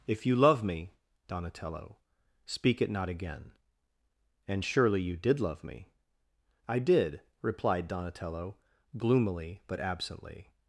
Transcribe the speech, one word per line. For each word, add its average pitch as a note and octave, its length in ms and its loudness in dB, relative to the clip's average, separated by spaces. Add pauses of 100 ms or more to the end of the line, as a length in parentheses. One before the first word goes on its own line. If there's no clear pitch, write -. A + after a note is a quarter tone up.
If - 180 0
you B2+ 100 4
love C3 280 6
me, F2 300 -4 (340)
Donatello, E2+ 720 -8 (460)
speak - 360 0
it A2+ 80 2
not F#2 200 -2
again. E2 420 -8 (960)
And G2 160 0
surely G#2 380 4
you F2 140 -4
did C3 240 2
love D#2+ 240 -4
me?" B1+ 260 -14 (800)
"I B2 120 0
did," B2 420 2 (200)
replied F#2 460 0
Donatello F2 680 -6 (400)
gloomily G2+ 680 2
but F#2 120 -4
absently. - 720 -8 (160)